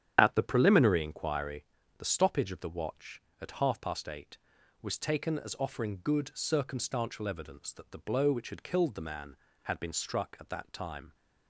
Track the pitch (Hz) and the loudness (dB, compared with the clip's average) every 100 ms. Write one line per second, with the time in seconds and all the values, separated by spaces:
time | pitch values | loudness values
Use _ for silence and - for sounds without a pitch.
0 | _ - 110 - - 123 160 196 117 87 | _ 6 6 6 2 6 8 8 8 6
1 | 78 - 78 76 73 73 _ _ _ _ | 0 -4 -4 -2 -4 -8 _ _ _ _
2 | - - 185 - 98 92 85 85 80 - | -4 2 2 2 -4 -4 -6 -4 -6 -8
3 | - - _ _ - - 139 117 92 87 | -20 -20 _ _ -12 -2 -2 0 -4 -4
4 | - 73 - - _ _ _ _ 107 - | -6 -10 -12 -20 _ _ _ _ -10 -6
5 | - 151 165 156 - - 135 - 110 95 | -2 -2 -2 -4 -6 -6 -6 -2 -4 -2
6 | 147 151 139 - - 151 139 123 - 127 | 0 0 -2 -8 0 0 0 -6 -4 -2
7 | 117 - 104 82 76 71 - - - 82 | -2 -2 -4 -4 -8 -12 -14 -14 -14 -12
8 | - 123 147 123 - 85 - 185 165 104 | -2 2 4 2 -4 -12 -2 0 0 0
9 | 78 76 73 67 _ _ - 95 85 - | -6 -8 -10 -16 _ _ -6 -4 -4 -4
10 | - 110 92 - - 85 - - 87 73 | -2 -4 -4 -10 -8 -8 -8 -8 -8 -8
11 | 67 _ _ _ | -14 _ _ _